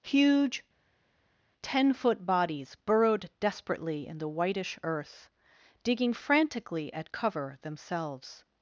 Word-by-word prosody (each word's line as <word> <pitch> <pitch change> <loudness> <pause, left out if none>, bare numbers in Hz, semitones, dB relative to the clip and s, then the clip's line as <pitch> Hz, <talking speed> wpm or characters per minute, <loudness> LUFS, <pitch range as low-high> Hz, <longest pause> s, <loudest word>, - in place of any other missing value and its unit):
Huge, 280 -1 +4 1.0
ten 270 0 +4
foot 235 -7 0
bodies 170 -7 0
burrowed 215 -3 +4
desperately 165 -7 -3
in 160 - -11
the 155 -1 -4
whitish 180 +4 -2
earth, 160 -2 -6 0.5
digging 245 0 +2
frantically 235 - +1
at 160 0 -9
cover 145 - -3
themselves. 155 -3 -8
185 Hz, 105 wpm, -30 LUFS, 155-240 Hz, 1.0 s, Huge